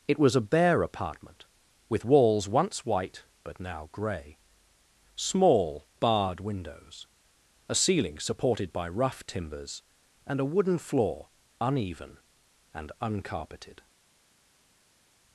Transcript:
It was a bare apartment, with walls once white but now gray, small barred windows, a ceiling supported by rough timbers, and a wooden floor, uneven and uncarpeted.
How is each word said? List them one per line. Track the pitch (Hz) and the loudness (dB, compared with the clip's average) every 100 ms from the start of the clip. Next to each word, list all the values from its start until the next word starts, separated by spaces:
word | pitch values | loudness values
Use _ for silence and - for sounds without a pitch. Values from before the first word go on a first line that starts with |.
| - | 0
It | 143 | 6
was | 139 | 6
a | 127 | 6
bare | 104 160 175 143 | 2 4 4 4
apartment, | 82 - 90 73 73 - - _ _ _ _ | 0 -4 -8 -8 -18 -20 -20 _ _ _ _
with | 110 | -2
walls | 110 143 117 107 98 | 6 6 6 4 2
once | 120 180 - 117 | 0 0 -4 -2
white | 98 95 - _ _ | -2 -2 -10 _ _
but | - - | -16 -10
now | 90 80 78 | -10 -10 -12
gray, | - 107 87 73 78 _ _ _ _ _ _ _ | -6 -4 -6 -10 -20 _ _ _ _ _ _ _
small | - - 190 185 120 82 69 _ _ | -8 -4 4 6 6 2 -6 _ _
barred | 120 107 95 87 | 2 2 0 -4
windows, | 98 101 87 - 76 - - _ _ _ _ _ - | -6 -6 -8 -16 -20 -20 -20 _ _ _ _ _ -4
a | |
ceiling | 117 - 180 87 73 | 0 2 2 0 -4
supported | - - 135 113 95 | -6 0 0 0 -2
by | 90 85 | -4 -6
rough | 92 131 - - | -2 -2 -2 -10
timbers, | 95 80 73 69 - _ _ _ _ - | -8 -8 -10 -12 -14 _ _ _ _ -8
and | 139 | -4
a | |
wooden | 139 175 190 175 | 0 0 2 -2
floor, | - 139 98 71 - _ _ _ | 0 0 0 -2 -14 _ _ _
uneven | 120 139 95 80 65 - _ _ _ _ _ | -2 0 -4 -8 -14 -18 _ _ _ _ _
and | 78 78 - | -14 -14 -8
uncarpeted. | 113 104 - 92 76 - - - _ _ _ _ _ _ _ _ _ _ _ _ _ _ _ | -6 -6 -6 -10 -10 -16 -20 -20 _ _ _ _ _ _ _ _ _ _ _ _ _ _ _